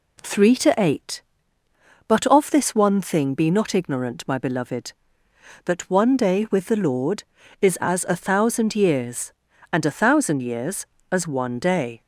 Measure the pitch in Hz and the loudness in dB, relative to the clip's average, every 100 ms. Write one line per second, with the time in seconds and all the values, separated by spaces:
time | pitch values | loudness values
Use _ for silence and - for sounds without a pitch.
0 | _ _ - - 208 254 320 - 180 123 | _ _ -8 4 4 6 2 2 0 -2
1 | - - _ _ _ _ _ _ _ _ | -6 -16 _ _ _ _ _ _ _ _
2 | - 220 254 277 - 311 - 220 202 196 | 0 0 4 4 4 0 2 2 2 2
3 | - 165 139 135 160 196 220 196 175 131 | 0 -2 -2 0 2 2 0 -4 -2 -4
4 | 123 135 - 131 135 127 123 123 - _ | -4 -8 -6 -4 -4 -6 -6 -8 -10 _
5 | _ _ _ _ - - - 175 - 185 | _ _ _ _ -20 -12 -6 -6 0 2
6 | 233 269 202 185 214 196 180 220 175 127 | 2 2 2 0 0 -2 0 0 0 0
7 | 139 214 - _ - _ 196 - - 180 | -2 -4 -10 _ -20 _ 0 2 -2 -2
8 | - 175 - 196 226 233 220 208 190 139 | -2 -4 0 0 2 0 -2 2 2 2
9 | 120 123 - _ _ _ _ 175 151 - | -4 -10 -12 _ _ _ _ -2 -2 0
10 | 220 302 254 143 123 117 139 196 - _ | 2 2 0 -2 -4 -6 -6 -8 -14 _
11 | _ 185 165 131 123 120 180 185 120 117 | _ -4 -2 -4 -4 -2 0 0 -2 -8